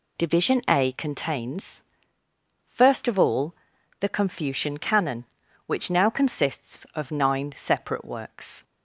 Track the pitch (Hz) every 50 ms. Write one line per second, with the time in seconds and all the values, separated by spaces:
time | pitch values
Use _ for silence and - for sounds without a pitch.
0 | _ _ _ - 170 156 - 170 175 - 262 254 - - 170 143 131 131 127 -
1 | - 147 143 - - 165 156 127 113 120 147 190 - - - - _ _ _ _
2 | _ _ _ _ _ _ _ _ _ _ _ _ _ _ _ - 247 269 262 -
3 | - 247 202 190 170 131 113 127 143 170 _ _ _ _ _ _ _ _ _ _
4 | - 202 - - 202 185 - - 160 135 131 - - 151 143 151 - - 214 214
5 | 180 151 120 117 120 _ _ _ _ _ _ _ _ - 156 - - - 175 175
6 | 190 220 - - 277 262 - - 156 139 - - - - - - - - _ 160
7 | 143 - 156 147 139 135 135 135 139 147 135 - - - 156 - _ - 131 -
8 | - - 123 113 110 - _ - - - - - _ _ _ _